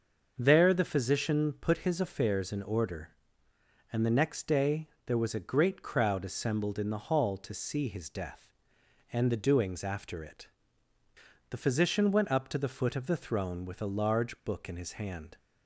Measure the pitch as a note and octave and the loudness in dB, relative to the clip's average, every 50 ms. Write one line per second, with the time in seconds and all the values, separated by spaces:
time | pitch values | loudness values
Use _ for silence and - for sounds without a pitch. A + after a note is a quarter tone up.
0 | _ _ _ _ _ _ _ - A#2+ C3+ D3+ D#3+ F3 F#3 F#3 F3 F3 - - D3 | _ _ _ _ _ _ _ 0 6 6 8 8 8 6 6 2 0 2 0 0
1 | A#2+ A#2 C#3+ C#3 - - D3+ D3+ D3+ D3+ C#3+ - - - E3+ - - F3+ F3 E3 | 2 2 0 0 2 0 2 2 2 0 -4 -2 0 0 0 2 2 -2 0 0
2 | F#3 - - - C3 G#2+ G2+ G2 F#2 - G#2 G2+ G2 - G#2+ A2+ A2+ - E2+ D#2 | -4 -4 0 0 2 2 2 0 0 -2 -4 -6 -4 -2 0 0 0 0 -4 -10
3 | D2+ - _ _ _ _ _ _ _ _ _ _ _ _ _ _ _ _ - A2 | -10 -14 _ _ _ _ _ _ _ _ _ _ _ _ _ _ _ _ -2 0
4 | A2+ A2+ A#2 C3 D#3 D#3 - - - - D#3 C#3 C#3 D3 D3+ D#3+ D#3 _ _ _ | 2 2 4 2 2 0 -2 -12 -2 0 2 2 2 2 0 -2 -6 _ _ _
5 | _ - B2 A#2 A2+ A2 - G#2+ F2+ - - C#3 E3 F#3+ F#3+ - - - - C3+ | _ -2 0 0 0 -2 -2 -6 -6 0 2 2 2 2 0 -4 -12 -4 0 2
6 | A2+ G#2 G2 F#2+ F#2 F#2 - - - A#2 G#2+ G#2+ G#2 G#2 G2+ - G2+ G#2 G#2+ G#2+ | 2 2 0 -2 -4 -6 -8 -4 -4 -2 -2 0 -2 -2 -2 -2 -2 -2 -4 -6
7 | - - D#3+ D#3 B2 G#2 G2 F#2 - - - - - - - D3 D3 A#2 F2 G2 | -4 0 0 2 2 0 -2 -4 -8 -10 -10 -8 -8 -4 -4 -4 -4 -4 -6 -8
8 | E2 - _ F#2+ F2 - - - - _ _ _ _ _ _ _ _ _ _ _ | -10 -8 _ -8 -8 -8 -10 -16 -20 _ _ _ _ _ _ _ _ _ _ _
9 | _ _ - A#2+ A#2+ B2 A#2+ G#2+ G2+ C3+ C#3+ C3 G#2 F#2 F#2 F2 - G2 G2 G2+ | _ _ -2 0 2 2 0 2 2 4 4 4 2 0 -4 -6 -4 -4 -6 -6
10 | - - - E2 D#2 - - - - _ _ _ _ _ _ _ _ _ _ _ | -6 -8 -10 -10 -10 -12 -16 -20 -20 _ _ _ _ _ _ _ _ _ _ _
11 | _ _ _ - - - _ _ _ _ - - - C#3+ B2 C#3 F3 E3+ - - | _ _ _ -20 -20 -20 _ _ _ _ -12 -2 0 0 2 2 2 2 2 2
12 | G#3 G3+ F#3+ G#3 G#3 - C3+ C3 B2+ - - C#3 C#3 B2+ - - C3 A#2+ - C3+ | 2 4 4 2 2 2 0 0 0 -2 -4 -2 -2 -4 -2 0 -2 0 0 -2
13 | B2+ D#3 F3 - - - A#2 G#2 F#2+ F2+ F2+ F2+ F2+ F2+ F#2 - A2 G2+ G2 G#2 | -2 -2 -4 -4 -2 -2 -2 -2 0 -2 -4 -4 -6 -8 -6 -6 -4 -4 0 0
14 | G#2+ G#2+ A2 A2+ A#2+ A#2+ - _ _ A#2+ G2 - - - F2 F2 F2 - - - | 2 2 2 2 0 -2 -6 _ _ -4 -4 -4 -6 -10 -8 -8 -8 -10 -8 -8
15 | G#2+ G2 F2+ E2 D#2 E2 - _ _ _ _ _ _ | -6 -6 -6 -8 -10 -14 -18 _ _ _ _ _ _